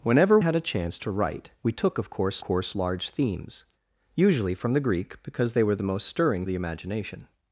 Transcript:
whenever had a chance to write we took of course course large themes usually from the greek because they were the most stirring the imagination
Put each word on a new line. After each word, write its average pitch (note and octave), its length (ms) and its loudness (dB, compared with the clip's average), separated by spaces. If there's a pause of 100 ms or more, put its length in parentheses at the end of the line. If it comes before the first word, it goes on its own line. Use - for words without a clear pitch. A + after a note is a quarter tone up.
whenever F3 360 6
had E3 180 2
a E3 40 2
chance F2 380 -4
to - 140 -6
write F#2+ 400 -4 (100)
we A2+ 100 2
took - 260 0
of - 120 -6
course F#2+ 340 -2
course F#2 360 -2
large F#2 360 -4
themes F#2 540 -4 (500)
usually C3 400 2
from A#2+ 180 -2
the D3 80 2
greek F#2+ 420 -2
because A#2+ 300 -4
they A#2 100 4
were G#2 120 2
the G2+ 80 -4
most F#2+ 240 -2
stirring G#2 420 0
the F#2 80 -2
imagination F2+ 720 -6 (240)